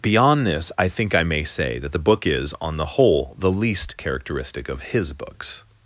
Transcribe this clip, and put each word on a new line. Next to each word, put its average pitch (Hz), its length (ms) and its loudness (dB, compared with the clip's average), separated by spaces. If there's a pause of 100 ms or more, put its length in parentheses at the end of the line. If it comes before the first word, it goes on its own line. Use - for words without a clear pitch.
Beyond 127 460 4
this, 78 320 2
I 92 80 2
think 101 260 -2
I 85 80 4
may 80 220 0
say 65 340 -2
that 69 140 -8
the - 80 -4
book 107 260 4
is, 69 340 0
on 80 180 -6
the 76 200 -4
whole, 80 400 4
the 92 140 2
least 101 460 -2
characteristic 67 680 -8
of 67 140 -8
his 87 320 -2
books. - 500 -10 (220)